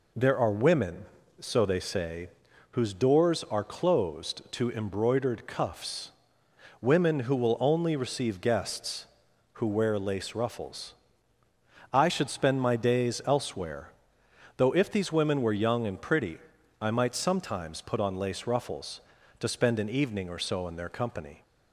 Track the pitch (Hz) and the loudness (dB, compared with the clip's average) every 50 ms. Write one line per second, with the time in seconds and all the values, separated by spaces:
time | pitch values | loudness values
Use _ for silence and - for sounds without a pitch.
0 | _ _ _ 113 120 131 131 131 123 110 101 104 120 160 180 143 104 87 85 90 | _ _ _ 2 4 4 4 4 2 2 2 4 4 6 6 4 2 -2 -4 -10
1 | 98 - - - _ _ _ - - - - 127 104 95 92 92 - - - 98 | -14 -18 -20 -20 _ _ _ -16 -12 0 2 4 4 4 2 0 -2 -2 -2 -2
2 | 85 82 82 85 90 87 - _ _ _ - - - _ - 127 117 104 98 92 | -2 -2 -6 -8 -10 -12 -16 _ _ _ -20 -20 -20 _ -2 -2 0 0 2 2
3 | 131 131 143 156 170 175 165 160 - - 110 104 98 - - - - 175 180 135 | 4 6 6 6 6 4 2 -2 -4 -2 -2 -2 -2 -4 -8 -2 2 2 4 4
4 | 98 82 76 78 - - - - - - - - 123 120 - 110 110 98 90 101 | 2 0 -4 -8 -10 -10 -12 -12 -14 -16 -4 -4 -4 -2 -2 -4 -6 -4 -2 0
5 | 110 120 127 135 131 131 117 98 - - - - 143 98 92 - - - - - | 2 2 2 2 0 -2 -4 -4 -8 -10 -4 -4 -4 -4 -4 -10 -12 -10 -10 -10
6 | - - _ _ _ _ _ _ _ _ _ _ - - - _ - 120 151 180 | -12 -14 _ _ _ _ _ _ _ _ _ _ -20 -20 -16 _ 2 4 4 6
7 | 175 165 156 143 113 123 139 127 123 113 117 - 123 143 160 165 170 165 156 139 | 6 4 2 0 0 0 0 2 2 0 2 2 2 2 2 2 0 -2 -2 -2
8 | 123 - - - 127 113 101 90 - 117 117 101 90 - - - - - - - | -4 -6 -4 -2 -2 -2 -2 0 0 2 2 2 0 -4 -8 -8 -8 -10 -10 -10
9 | - _ _ _ _ _ _ _ _ _ _ - 120 107 101 110 110 110 107 101 | -14 _ _ _ _ _ _ _ _ _ _ -4 -2 0 2 2 2 2 0 0
10 | 95 101 98 95 - - - 107 120 120 - - 78 65 - - - - - _ | -2 -2 -4 -4 -6 -6 -4 -4 -4 -4 -4 -10 -12 -12 -12 -14 -14 -14 -18 _
11 | _ _ _ _ _ _ _ _ _ _ _ _ _ _ _ - - _ - 131 | _ _ _ _ _ _ _ _ _ _ _ _ _ _ _ -20 -12 _ 4 4
12 | 151 175 - - 151 123 - - - 139 135 135 127 123 120 113 110 120 123 123 | 4 4 2 0 -2 -4 -2 0 2 2 2 2 2 2 0 2 2 2 2 2
13 | 123 120 117 - - - 143 143 - - - 98 90 80 73 71 - - - _ | 0 -2 -2 -4 0 0 0 0 0 -4 -8 -8 -8 -8 -8 -12 -14 -18 -20 _
14 | _ _ _ _ _ _ _ - - - _ - 131 131 - 170 202 - - 208 | _ _ _ _ _ _ _ -20 -20 -20 _ 2 2 4 4 2 2 2 0 -2
15 | 185 - 160 160 151 151 147 143 123 110 107 98 107 113 120 120 117 104 95 - | -2 2 2 2 4 4 2 2 2 2 2 2 2 2 2 2 0 -2 -4 -6
16 | - - 156 156 123 87 80 - - - _ _ _ _ _ _ - 110 113 123 | 0 0 0 0 0 -2 -8 -10 -18 -20 _ _ _ _ _ _ -2 0 2 2
17 | 123 123 - - - 180 185 190 - - 110 92 82 80 80 - - - - 110 | 0 0 -2 -2 0 0 0 0 -2 -4 -6 -6 -6 -8 -12 -12 -8 -6 -2 -2
18 | 104 98 95 92 98 95 92 - - 120 120 123 - - 85 69 69 - - - | -2 -2 -2 -2 -4 -4 -4 -6 -4 -2 -2 -2 -2 -4 -8 -8 -8 -12 -14 -14
19 | _ _ - _ - - _ _ - 113 - - - 120 117 107 104 107 110 135 | _ _ -20 _ -20 -20 _ _ -4 -4 0 2 2 2 2 2 -2 -2 0 0
20 | 147 123 104 98 92 87 87 85 - - 110 92 90 87 82 85 87 87 - - | 0 0 -2 -6 -6 -6 -6 -8 -4 -4 -2 -4 -4 -6 -6 -8 -8 -8 -4 -4
21 | 123 117 - - 76 73 76 - _ _ _ _ _ _ | -4 -4 -4 -8 -12 -12 -16 -20 _ _ _ _ _ _